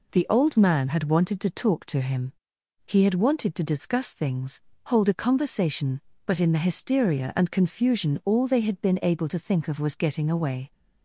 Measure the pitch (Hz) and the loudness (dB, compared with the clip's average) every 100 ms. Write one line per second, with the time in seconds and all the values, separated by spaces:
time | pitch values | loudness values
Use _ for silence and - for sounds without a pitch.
0 | _ 185 175 233 302 226 190 151 131 160 | _ -2 2 2 4 4 4 4 0 -2
1 | 147 160 180 202 196 - 240 170 - 139 | 2 2 2 -2 -4 -2 -2 -2 -2 -4
2 | 131 131 127 _ _ _ _ _ - 196 | -2 -4 -6 _ _ _ _ _ 0 2
3 | 196 180 233 311 202 - 156 147 - 247 | 4 2 0 0 -2 -4 -2 -2 -2 -4
4 | 254 - 147 127 131 - - - - 233 | -4 -4 -4 -4 -6 -10 -14 -20 -2 2
5 | 202 190 233 262 - - 170 - 139 131 | 2 0 0 0 0 0 -2 0 -2 -4
6 | - - - 180 170 160 175 - - 269 | -10 -12 -4 0 2 2 0 -2 0 0
7 | 220 139 131 - 180 - 180 - 247 240 | 2 0 -2 -2 0 0 -2 0 0 0
8 | 151 143 - 220 254 247 214 190 196 185 | 0 -2 0 0 2 0 0 -2 -2 0
9 | 175 170 156 170 - 185 151 143 151 - | 0 0 -2 -4 -2 -2 -2 -2 -4 -2
10 | 160 147 151 170 151 127 139 _ _ _ | -4 -2 -2 -2 -2 -6 -10 _ _ _